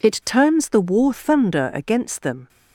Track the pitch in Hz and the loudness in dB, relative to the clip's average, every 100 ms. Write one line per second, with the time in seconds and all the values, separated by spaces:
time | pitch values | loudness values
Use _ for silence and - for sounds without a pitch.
0 | 220 - - 240 294 320 - 220 180 202 | 0 -2 -2 2 4 2 2 0 2 2
1 | 269 240 - 302 214 165 131 - - 233 | 2 0 0 2 2 0 -4 -6 -4 -4
2 | - - 143 127 123 _ _ | -4 -8 -6 -8 -14 _ _